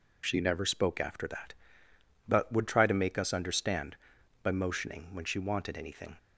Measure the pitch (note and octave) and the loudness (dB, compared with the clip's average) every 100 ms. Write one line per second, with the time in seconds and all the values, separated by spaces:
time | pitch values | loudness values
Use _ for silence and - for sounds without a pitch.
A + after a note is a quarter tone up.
0 | _ _ - F2+ F2+ F2 G2 - F#2+ - | _ _ -2 2 2 2 -2 2 2 2
1 | D2+ - - - - - - - - - | -6 -4 -8 -8 -12 -18 -20 -20 -20 -20
2 | _ _ - G#2+ - A2+ A2 A2 A2 G2 | _ _ 2 2 4 0 2 4 6 6
3 | F#2+ - F#2+ F2+ F2 - - F2 D2 - | 2 0 -2 -2 -2 -2 -2 -2 -4 -12
4 | - - _ _ G2+ F#2 F#2 - - - | -20 -20 _ _ 0 0 0 -2 -6 -10
5 | E2+ F#2 E2 G2+ F#2+ G2+ - D#2 D#2+ - | -10 -8 -4 -4 -2 -2 -4 -8 -10 -12
6 | D#2+ D#2 _ | -14 -14 _